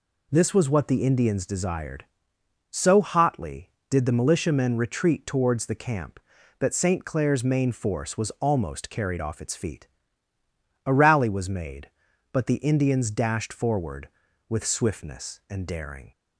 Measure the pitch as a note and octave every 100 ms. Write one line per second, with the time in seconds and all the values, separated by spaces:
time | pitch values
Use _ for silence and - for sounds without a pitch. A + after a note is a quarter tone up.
0 | _ _ _ D3 F3+ G3+ C#3 D3 - B2
1 | B2+ B2+ A#2 G2+ F2 G2 F#2 E2 D2 C#2
2 | - _ _ _ _ _ _ - F#3 G3+
3 | - F3 E3 - D#2+ C#2 - _ _ C3+
4 | B2+ A#2+ B2+ E3 F3 C#3+ B2+ A#2 A#2 -
5 | F3 C#3+ - C#3 B2 A#2+ - A2 - G#2
6 | C#2+ - _ _ _ _ C3 - F3+ F3+
7 | - D#3+ D3 C#3 B2+ C3 B2+ A2 G#2+ E2+
8 | C#2 - A2 - C#3+ C#3+ E2+ C2+ - -
9 | G2 F2 D2+ - D#2 - F2 B1+ - _
10 | _ _ _ _ _ _ _ _ - C3+
11 | D3+ D#3 A#2 G2 F#2 F#2+ D#2 C#2 - _
12 | _ _ _ C3 B2 B2 C#3+ D3+ C#3 C3
13 | A#2 G#2 A2+ A2 - - A#2 G#2 D#2+ C#2
14 | C#2 _ _ _ _ A2 - - A#2 -
15 | D#2+ B1+ - - _ G2 F2 E2 D2 C#2
16 | A1+ _ _